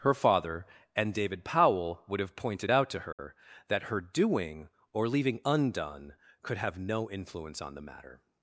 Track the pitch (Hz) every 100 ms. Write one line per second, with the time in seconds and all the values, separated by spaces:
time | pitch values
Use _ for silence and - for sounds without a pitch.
0 | 143 135 123 92 82 82 - - _ -
1 | 107 104 101 92 - 160 165 95 85 87
2 | - 98 95 - 120 101 101 131 135 95
3 | 87 - 71 - - - _ 101 - 107
4 | 90 156 220 135 82 78 76 _ _ 107
5 | 113 139 131 113 139 151 135 95 76 71
6 | 71 - - _ - 104 107 87 95 110
7 | 110 98 92 90 80 73 73 71 73 65
8 | 67 64 _ _